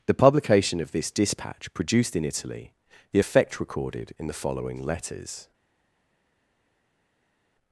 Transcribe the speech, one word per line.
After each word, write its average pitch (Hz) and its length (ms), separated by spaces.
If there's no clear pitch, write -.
The 95 80
publication 120 640
of 78 140
this - 180
dispatch - 600
produced 113 420
in 85 80
Italy 60 480
the 98 80
effect - 420
recorded 64 600
in 80 80
the 76 120
following 64 460
letters. 67 640